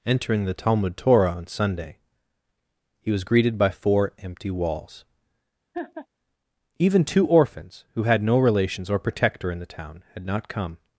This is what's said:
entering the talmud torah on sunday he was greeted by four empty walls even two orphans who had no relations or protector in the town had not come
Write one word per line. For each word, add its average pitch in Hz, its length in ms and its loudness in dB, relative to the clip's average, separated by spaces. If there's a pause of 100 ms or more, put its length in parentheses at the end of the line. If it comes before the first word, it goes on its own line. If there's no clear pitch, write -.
entering 110 400 0
the 92 100 -4
talmud 104 420 0
torah 107 360 4
on 87 120 -10
sunday 85 540 -6 (1000)
he 110 100 -4
was 98 120 -2
greeted 117 360 2
by 101 120 4
four 101 500 0
empty 92 320 -8
walls 85 520 -6 (1700)
even 185 280 2
two 190 200 2
orphans 147 680 0
who 113 100 -4
had 110 180 2
no 113 160 2
relations 101 520 0
or 101 100 0
protector - 520 -2
in 87 80 -8
the 87 60 -10
town 80 380 -16 (100)
had 90 120 -14
not 101 240 -6
come 90 280 -6 (220)